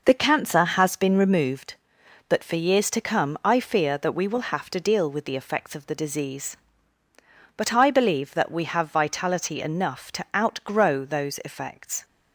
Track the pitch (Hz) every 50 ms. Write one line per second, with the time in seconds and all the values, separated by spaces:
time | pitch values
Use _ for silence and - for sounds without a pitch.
0 | _ - 262 - - 277 302 285 - - - 165 175 165 - 185 185 185 - _
1 | 190 190 190 196 196 190 190 170 143 127 135 131 - - - _ _ _ _ _
2 | _ - - - _ _ 165 - - - 170 165 165 175 190 202 208 - - 233
3 | - - 214 208 151 143 151 - - 196 233 254 - - - 202 160 143 143 143
4 | - 160 117 170 190 202 214 247 233 - - 143 - - - 185 165 208 220 214
5 | 170 147 139 147 - - 131 131 - - 156 - _ - - 156 139 - 160 -
6 | 156 147 139 151 147 135 135 139 - - - _ _ _ _ _ _ _ _ _
7 | _ _ _ _ _ _ _ - - _ _ - 220 - 226 240 262 285 262 285
8 | 247 208 160 135 143 - - 170 - - 156 170 165 - - 170 165 156 - 160
9 | 151 147 - - - 180 180 170 - - 160 135 - 151 156 175 196 151 127 -
10 | - - - - - _ - 196 220 220 - - _ - 202 220 208 170 143 135
11 | 135 139 156 147 143 143 - - - 143 - - 135 135 - _ - - - -
12 | - _ _ _ _ _